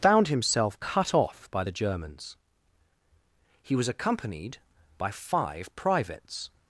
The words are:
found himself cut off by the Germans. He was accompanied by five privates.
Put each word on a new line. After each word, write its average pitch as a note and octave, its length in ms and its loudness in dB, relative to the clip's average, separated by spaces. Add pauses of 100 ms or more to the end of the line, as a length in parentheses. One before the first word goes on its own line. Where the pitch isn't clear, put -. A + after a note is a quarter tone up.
found G#3 260 8
himself A#2+ 540 0
cut - 340 -2
off - 380 0
by F#2 140 -2
the F#2 100 -2
Germans. F2 640 -4 (1300)
He - 120 -4
was B2 140 0
accompanied A#2+ 720 -4 (400)
by G2 120 -2
five F#2 640 -4
privates. - 760 -2 (200)